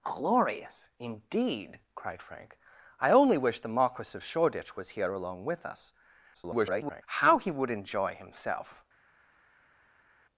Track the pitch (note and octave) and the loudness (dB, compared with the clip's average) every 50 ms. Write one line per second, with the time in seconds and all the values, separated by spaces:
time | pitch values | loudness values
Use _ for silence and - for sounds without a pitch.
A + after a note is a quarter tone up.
0 | _ - - E2+ C#3 F3 A#3 B3+ G3 B2 - - - - - - - - _ _ | _ -6 -6 -4 0 2 2 4 2 2 0 -4 -10 -14 -16 -18 -20 -20 _ _
1 | A#2+ A#2 A2+ G#2+ _ _ - G#3+ B3 B3 C#3+ G#2+ F2+ - - - _ _ _ - | -10 -10 -10 -10 _ _ -2 0 0 0 -2 -4 -8 -12 -16 -20 _ _ _ -10
2 | - G2 F2 F2+ - - - - - G#2+ - _ _ - - - - - - - | -10 -10 -10 -10 -14 -16 -16 -16 -16 -20 -20 _ _ -20 -20 -20 -20 -20 -6 0
3 | B2+ C#3 G3 C4 C#4+ C4 G3+ C#3+ B2+ A#2+ A2+ - - A2+ A2 B2+ C3 B2 B2+ - | 4 8 8 8 8 8 6 6 4 2 0 0 -6 -2 2 2 2 2 2 -6
4 | G#2+ - - F#2+ - - - D#3+ E3 D3+ A2 F#2 E2+ - - - F#2 - - G#2+ | -10 -10 -10 -10 -10 -4 0 2 2 2 2 -2 -8 -8 -10 -10 -10 -8 -4 -2
5 | G2 F2+ G2 F#2+ F2+ F2+ F#2 F2+ G2 C#3+ E3+ E3+ - - - - - - _ _ | -2 0 0 -2 -4 -6 -8 -6 -6 -6 -6 -6 -6 -12 -12 -12 -16 -20 _ _
6 | _ _ _ _ _ - - - - E2+ G#2 A#2 G#2+ A2+ - - D3 C#3+ - - | _ _ _ _ _ -20 -20 -14 -10 -4 0 0 2 2 0 -2 -2 -6 -10 -10
7 | _ - - - - D4+ E4 C4 - G3 D3+ C3+ C3 A#2+ A#2+ G#2 G2 - - G#2 | _ -8 -2 4 6 6 6 6 4 -4 -2 -2 -2 -2 -2 -6 -6 -4 -2 -2
8 | F#2+ F2+ F2+ - F#2 - - - - A2+ D#2+ - - - - - _ _ _ _ | -2 -2 -4 -8 -16 -16 -14 -8 -6 -6 -6 -6 -8 -14 -18 -20 _ _ _ _
9 | _ _ _ _ _ _ _ _ _ _ _ _ _ _ _ _ _ _ _ _ | _ _ _ _ _ _ _ _ _ _ _ _ _ _ _ _ _ _ _ _
10 | _ _ _ _ _ _ _ | _ _ _ _ _ _ _